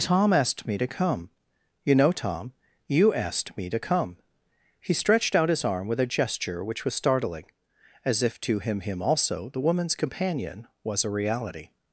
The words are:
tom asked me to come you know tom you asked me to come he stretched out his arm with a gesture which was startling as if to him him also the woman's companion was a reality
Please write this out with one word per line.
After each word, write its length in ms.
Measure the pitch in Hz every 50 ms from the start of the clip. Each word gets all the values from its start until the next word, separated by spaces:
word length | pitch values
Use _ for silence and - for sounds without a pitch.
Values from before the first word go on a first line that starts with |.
tom 320 | - - 180 185 208 214 190
asked 320 | 156 127 - - - -
me 140 | - 104 98
to 80 | 123
come 420 | 123 - - 185 180 135 90 85 - _ _ _ _ _ _ _ _ _ _ _
you 80 | 143 139
know 180 | 135 139 160
tom 420 | 180 - - 101 85 85 92 127 - _ _ _ _ _ _
you 260 | - 135 147 196 220 196
asked 420 | 135 101 85 - - - - -
me 140 | - 92 90
to 80 | 101
come 400 | 113 - - 180 180 151 90 87 _ _ _ _ _ _ _ _ _ _ _ _ _
he 160 | - - 170
stretched 400 | - - - 220 226 - - -
out 140 | 175 160 165
his 140 | 170 - -
arm 240 | 113 95 90 95
with 120 | 104 117 123
a 80 | 131
gesture 580 | 123 - - 131 110 - - - - 87 87 92
which 180 | 110 113 - -
was 120 | 135 -
startling 580 | - - 143 131 131 117 92 85 78 78 _ _ _ _ _ _ _ _ _ _ _ _
as 180 | 135 117 104 123
if 160 | 117 - -
to 180 | - - 110 101
him 200 | 107 113 104 101
him 220 | 90 107 95 90
also 480 | 92 117 160 156 - - 92 85 92 127
the 100 | - 131
woman's 360 | 135 160 170 180 175 165 -
companion 760 | - - 131 - - 185 190 175 135 95 80 78 101 117 _ _ _ _
was 180 | 113 104 98 -
a 60 | 107
reality 640 | 101 104 104 104 113 123 120 101 87 80 78 _ _ _ _ _